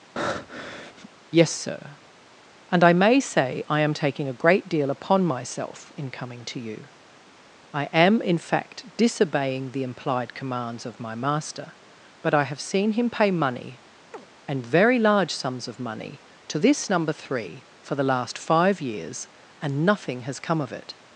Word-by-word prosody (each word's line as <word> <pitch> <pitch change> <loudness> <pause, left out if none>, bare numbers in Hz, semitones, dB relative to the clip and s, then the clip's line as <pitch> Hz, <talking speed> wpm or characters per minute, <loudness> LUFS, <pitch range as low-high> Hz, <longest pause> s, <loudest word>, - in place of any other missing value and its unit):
'Yes, 165 0 +6
sir, - - -7 0.7
and 180 -1 +5
I 175 - +10
may 210 +9 +6
say 135 - 0
I 150 0 +2
am 150 0 +2
taking 145 -2 -2
a 130 - -7
great 180 - +4
deal 145 -5 0
upon 190 +6 +2
myself 165 - -6
in 140 -5 -8
coming 120 -2 -12
to 140 - -7
you. 110 -2 -12 0.8
I 140 -1 -2
am, 180 +8 +6
in 175 -2 +1
fact, - - -4
disobeying 140 - +1
the 135 - -4
implied 125 -1 -4
commands 125 -3 -7
of 120 0 -12
my 110 -1 -8
master, 145 +5 -4 0.5
but 160 -2 +1
I 145 -1 +5
have 145 -1 -8
seen 205 +3 0
him 240 +1 0
pay 210 -2 +3
money, 130 -6 -3 0.7
and 135 -4 -5
very 215 - +5
large 205 -6 +4
sums 125 -2 -5
of 125 - -12
money, 110 -3 -10 0.3
to 155 - -3
this 240 - +3
Number 165 -4 +1
Three - - -8 0.2
for 150 - -6
the 140 - 0
last 125 -3 -1
five 170 +2 +3
years 120 -6 -7 0.3
and 145 +3 -2
nothing 155 -12 0
has 135 0 -8
come 165 -3 -1
of 125 -7 -7
it. - - -12
150 Hz, 160 wpm, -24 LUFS, 130-175 Hz, 0.8 s, I